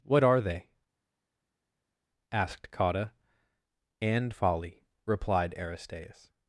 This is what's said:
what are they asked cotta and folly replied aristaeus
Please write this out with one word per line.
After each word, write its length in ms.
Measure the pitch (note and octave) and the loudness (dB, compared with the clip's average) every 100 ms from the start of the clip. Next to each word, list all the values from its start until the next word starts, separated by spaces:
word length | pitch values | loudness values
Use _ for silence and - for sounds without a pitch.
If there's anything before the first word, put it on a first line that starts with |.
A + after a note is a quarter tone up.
what 200 | - C#3+ | 4 4
are 180 | B2+ B2+ | 6 4
they 300 | G2+ F2+ - _ _ _ _ _ _ _ _ _ _ _ _ _ _ _ _ | 2 -6 -10 _ _ _ _ _ _ _ _ _ _ _ _ _ _ _ _
asked 400 | A2 F#2 - - | -2 -2 -4 -16
cotta 440 | - F#2 F#2+ G#2+ _ _ _ _ _ _ _ _ _ | 0 0 0 -6 _ _ _ _ _ _ _ _ _
and 340 | A2 A#2 B2 | -2 0 -2
folly 540 | A2 F#2 E2 E2+ - _ _ | 0 0 0 -6 -14 _ _
replied 500 | - G#2 - F#2+ F2 F2+ | -4 -4 0 0 0 -6
aristaeus 760 | E2+ E2+ - E2+ - - - _ | -8 -10 -12 -14 -14 -20 -20 _